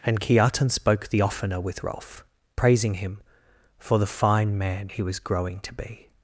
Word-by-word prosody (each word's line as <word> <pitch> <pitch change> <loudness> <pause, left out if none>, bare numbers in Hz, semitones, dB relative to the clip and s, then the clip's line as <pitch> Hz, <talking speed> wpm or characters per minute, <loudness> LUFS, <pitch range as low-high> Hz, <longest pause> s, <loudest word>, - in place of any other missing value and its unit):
And 115 -2 +1
Kiartan 120 +4 +3
spoke 105 -3 +1
the 110 - +2
oftener 100 -2 -2
with 90 0 -7
Rolf, - - -10 0.3
praising 120 -5 +3
him 95 +1 -8 0.6
for 110 - +1
the 105 - +1
fine 105 0 +1
man 95 0 -4
he 110 +1 -6
was 95 0 -4
growing 90 -1 -4
to 110 - -11
be. 120 -2 -14
105 Hz, 175 wpm, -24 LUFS, 95-110 Hz, 0.6 s, Kiartan